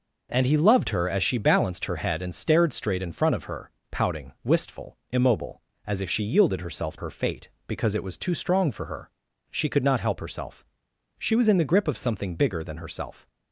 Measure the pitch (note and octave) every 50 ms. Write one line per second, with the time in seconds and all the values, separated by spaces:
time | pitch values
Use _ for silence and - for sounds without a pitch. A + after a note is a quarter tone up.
0 | _ _ _ _ _ _ - B2+ C3 B2+ D3+ D3 D#3 G3+ B3 A#3+ D3 - - F2+
1 | F2 F2+ F2 G2 - - B2+ A#2 G2+ D3 F3 G3 B2+ F#2 F#2 - - - F2+ D#2+
2 | - G2 E2 D#2+ F2+ F2+ E2+ - - - D#3 E3 E3+ D#3 - - - A2 F#2+ F#2
3 | F#2 F2 E2+ - D#3+ D#3+ B2 F2 - - E2 B1+ - - _ _ _ _ - -
4 | A#2+ F#2+ E2 D2+ C#2 B1+ - _ _ A#2 D#3 D#3+ - - - - A#1 - _ _
5 | _ _ - B2+ B2+ B2+ A2 E2 C#2+ B1 - _ _ _ _ _ _ G#2 G#2 F#2
6 | G2 F2+ - - G#2 G#2 C3+ G3+ G3 C3 F#2+ E2 E2+ E2+ - - E2+ D#2 - -
7 | E2+ D#2+ - - - G#2+ D2+ D2 - - _ _ _ - A2 - - A2 G2 G2+
8 | - F#2+ - - - F3+ F3 - - - F3+ F#3+ F#3 D3 - - E2 D2+ D#2+ A1
9 | - _ _ _ _ _ _ _ _ _ - - - C3+ - C#3 B2 C#3 C3+ A2+
10 | F#2 A2+ F#2+ - F2 D#2 - - C#2+ - - - _ _ _ _ _ _ _ _
11 | _ _ _ _ - - A3+ A#3 A#3+ G#3+ G3+ F3+ D#3+ A#2 D#3 G3+ G3+ D#3+ A#2+ -
12 | - B2 A2 - A2 F#2 F2 E2 C#3+ A#2+ F#2+ E2 D#2 D#2 D2+ D2+ E2 D#2 - -
13 | D#2 - - - - _ _ _ _ _